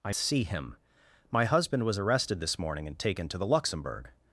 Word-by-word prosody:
"I 100 +1 -3
see 135 +1 +2
him. - - -7 0.6
My 115 0 +4
husband 150 -4 +3
was 110 -2 0
arrested 105 -2 +2
this 80 0 -1
morning 75 -1 -4
and 75 - -11
taken 90 -6 -2
to 90 - -5
the 100 - -2
Luxembourg." 140 - 0
105 Hz, 195 wpm, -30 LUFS, 85-130 Hz, 0.6 s, My